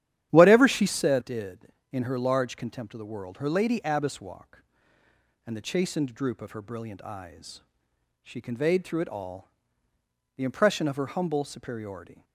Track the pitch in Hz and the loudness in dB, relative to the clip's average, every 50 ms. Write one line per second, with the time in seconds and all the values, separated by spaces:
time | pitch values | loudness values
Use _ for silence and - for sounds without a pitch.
0 | _ _ _ _ _ _ - 156 175 190 214 233 269 247 - - 208 180 - - | _ _ _ _ _ _ 10 10 12 12 12 10 8 6 6 2 0 0 0 0
1 | - 156 139 127 120 - 127 113 104 95 92 - - - _ _ _ _ - 131 | 2 2 2 2 0 -4 -8 -8 -8 -8 -12 -16 -20 -20 _ _ _ _ -6 -6
2 | 117 120 135 123 123 127 131 135 127 117 - - 131 113 - 135 113 101 - 113 | -4 -4 -4 -2 0 0 0 0 0 -2 -6 -10 -10 -10 -10 -12 -14 -12 -14 -14
3 | 107 104 110 104 95 92 92 - 139 147 160 190 214 233 240 208 - 156 151 147 | -12 -12 -10 -12 -12 -12 -12 -8 -6 -2 -2 0 0 0 -2 -4 -2 -2 -2 -2
4 | 143 139 - - 104 90 87 85 - _ - - _ _ _ _ _ _ _ _ | -2 -4 -6 -8 -14 -16 -16 -18 -20 _ -20 -20 _ _ _ _ _ _ _ _
5 | _ _ _ _ _ _ _ _ _ - 113 107 101 - - 180 185 - - 165 | _ _ _ _ _ _ _ _ _ -12 -12 -10 -10 -4 -2 -2 -2 -2 -2 -4
6 | 147 127 113 - 139 131 113 - 107 98 - 110 104 101 117 113 113 113 101 87 | -4 -4 -4 -4 -4 -4 -4 -6 -12 -14 -12 -14 -12 -10 -12 -10 -10 -12 -14 -14
7 | - 101 107 95 90 85 78 85 82 - - - _ _ _ _ _ _ _ _ | -14 -14 -14 -14 -14 -16 -20 -20 -20 -20 -20 -20 _ _ _ _ _ _ _ _
8 | _ _ _ _ _ - - 123 - - 120 113 147 160 180 190 180 - 170 160 | _ _ _ _ _ -14 -14 -12 -8 -8 -6 0 2 2 2 2 0 -2 -4 -4
9 | 175 - 107 101 95 92 90 95 - _ _ _ _ _ _ _ _ _ _ _ | -4 -4 -8 -10 -10 -10 -12 -14 -18 _ _ _ _ _ _ _ _ _ _ _
10 | _ _ _ _ _ _ _ - 131 131 - - 214 208 - - 160 151 135 143 | _ _ _ _ _ _ _ -6 -6 -6 0 2 2 2 2 0 -4 -4 -4 -4
11 | 139 123 - 185 180 170 151 143 143 - - 127 - - 123 110 107 101 98 87 | -6 -6 -4 -4 -4 -2 -2 -4 -4 -6 -12 -16 -12 -12 -10 -10 -10 -12 -12 -14
12 | - - 85 - _ _ | -16 -20 -20 -20 _ _